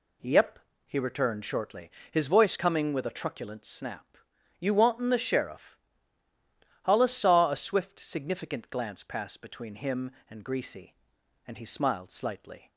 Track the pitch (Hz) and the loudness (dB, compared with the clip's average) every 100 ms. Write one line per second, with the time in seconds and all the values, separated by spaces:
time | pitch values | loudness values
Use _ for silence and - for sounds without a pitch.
0 | _ _ 123 160 - - _ _ _ 143 | _ _ 4 4 4 -6 _ _ _ -4
1 | 123 - 127 107 - 123 107 95 85 - | -2 0 0 0 -4 -4 -4 -12 -16 -20
2 | - 156 139 196 214 - 180 160 151 139 | -4 -2 4 6 6 4 0 0 0 -2
3 | 117 - 156 - 104 107 - - 131 90 | -4 -4 -6 -6 -10 -8 -6 -4 -6 -10
4 | _ - _ _ _ _ 185 208 233 233 | _ -20 _ _ _ _ 0 4 4 2
5 | 247 247 - 156 85 76 - - _ _ | -2 0 2 0 -2 -10 -18 -20 _ _
6 | _ _ _ _ _ _ _ _ - 214 | _ _ _ _ _ _ _ _ 2 4
7 | 247 - 196 175 165 143 - 190 175 - | 4 4 6 6 6 2 0 0 -2 -8
8 | - 156 143 185 151 123 - 123 113 98 | -4 -6 -4 -6 -6 -8 -6 -6 -6 -8
9 | - 117 98 - 107 - 113 104 139 127 | -8 -8 -6 -8 -10 -12 -12 -6 -4 -4
10 | 127 - _ 113 104 131 123 95 90 _ | -6 -12 _ -14 -6 -4 -4 -8 -14 _
11 | _ _ _ _ - 110 113 - 139 95 | _ _ _ _ -16 -6 -4 0 0 0
12 | 92 - 120 101 - - _ | -4 -4 -4 -6 -14 -18 _